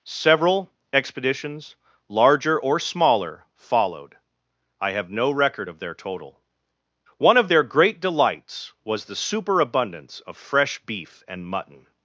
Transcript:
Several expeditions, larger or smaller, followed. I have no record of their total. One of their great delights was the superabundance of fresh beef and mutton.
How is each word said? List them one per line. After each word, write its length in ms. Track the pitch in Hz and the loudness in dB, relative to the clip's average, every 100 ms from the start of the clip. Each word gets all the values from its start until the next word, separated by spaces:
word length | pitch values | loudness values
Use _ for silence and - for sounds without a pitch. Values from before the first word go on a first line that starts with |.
Several 680 | - - 156 156 170 190 185 _ _ | -14 0 4 6 4 0 -4 _ _
expeditions, 840 | 139 131 - 135 139 147 151 - _ _ _ _ | -2 -2 -4 -4 -4 -8 -12 -16 _ _ _ _
larger 500 | 104 123 143 151 160 | 4 4 4 0 -2
or 200 | 131 160 | 0 -2
smaller, 680 | - 175 160 113 85 76 _ | -4 0 2 2 -2 -12 _
followed. 600 | _ - 120 98 78 71 _ _ _ _ _ _ _ | _ -2 0 0 -4 -18 _ _ _ _ _ _ _
I 100 | 98 | -4
have 200 | 98 90 | -4 -4
no 180 | 107 131 | -2 -2
record 380 | 139 139 - 90 | 2 0 -2 -12
of 120 | 78 | -10
their 140 | 87 | -12
total. 460 | 82 98 90 71 _ _ _ _ _ _ _ _ _ | -10 -10 -10 -12 _ _ _ _ _ _ _ _ _
One 200 | 156 247 | 4 6
of 140 | 196 | 4
their 160 | 165 | 2
great 360 | 127 147 170 170 | 2 2 2 2
delights 720 | 180 160 120 76 - - - _ | -4 2 2 0 -14 -16 -16 _
was 220 | 110 107 - | -6 -6 -4
the 100 | 98 | -10
superabundance 1040 | - 214 196 185 135 131 113 82 67 - - | -6 -6 -2 0 2 0 -2 -8 -16 -20 -18
of 100 | 85 | -20
fresh 440 | - 139 139 - | -2 0 0 -4
beef 400 | - 107 - _ - | -10 -10 -12 _ -16
and 200 | 92 87 | -12 -8
mutton. 400 | 95 - 71 65 _ | -8 -8 -20 _ _